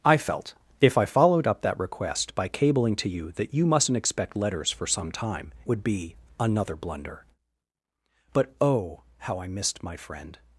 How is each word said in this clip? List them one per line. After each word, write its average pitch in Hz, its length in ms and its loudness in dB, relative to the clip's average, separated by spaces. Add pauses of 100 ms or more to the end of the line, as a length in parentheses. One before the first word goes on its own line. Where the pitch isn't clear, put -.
I 208 140 8
felt, - 380 -6 (240)
if 131 180 6
I 107 80 4
followed 165 400 4
up 107 160 0
that - 180 -2
request - 540 -6
by 95 140 -2
cabling 127 500 2
to - 120 -4
you 82 240 -8
that - 200 -6
you 165 140 2
mustn't 147 300 2
expect - 380 -4
letters 101 360 -2
for - 160 -8
some 82 240 -4
time, 80 400 -6 (160)
would 107 160 0
be 92 320 -4 (240)
another 107 360 0
blunder. 78 520 -10 (1040)
But 135 260 0
oh, 117 440 0 (160)
how 95 200 -6
I 92 80 -8
missed 95 360 -6
my 87 120 -10
friend! 78 440 -16 (200)